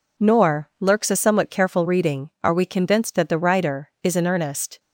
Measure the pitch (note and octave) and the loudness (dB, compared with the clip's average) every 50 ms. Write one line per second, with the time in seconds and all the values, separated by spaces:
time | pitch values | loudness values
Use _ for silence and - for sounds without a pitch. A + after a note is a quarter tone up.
0 | _ _ _ _ G#3 G#3 A3+ A#3 G3 D#3+ D3 D3+ D3 _ _ _ F#3+ F#3+ G3+ G#3+ | _ _ _ _ 2 4 4 4 4 2 2 -2 -6 _ _ _ 0 0 0 0
1 | - - G3+ F#3 - A3 G#3+ G3+ E3+ - - - F#3 F#3 - F3+ E3+ E3+ F3+ F#3 | 0 -4 -2 0 0 2 2 2 -2 -2 -2 -2 -2 0 0 -2 0 0 0 0
2 | E3+ D#3+ C#3+ C3+ C#3 D#3 _ _ - F#3+ E3+ F3 F3+ - - F#3+ F3+ E3 G3+ A3 | 0 0 -2 -4 -8 -14 _ _ -2 -2 0 0 -2 -2 -2 -2 0 2 2 0
3 | A3+ - _ F#3 E3 - F3 D#3 E3+ F3 F#3 F#3+ F3 D3 C#3 C3+ D3+ _ _ _ | 0 -2 _ -2 0 0 -2 0 0 0 0 2 0 -2 -4 -6 -10 _ _ _
4 | - F3+ E3+ F3+ E3+ F3 F#3 F3+ D#3+ C#3+ C3+ - - - - _ _ _ | -4 -2 0 0 0 0 0 -2 -4 -4 -6 -8 -10 -10 -12 _ _ _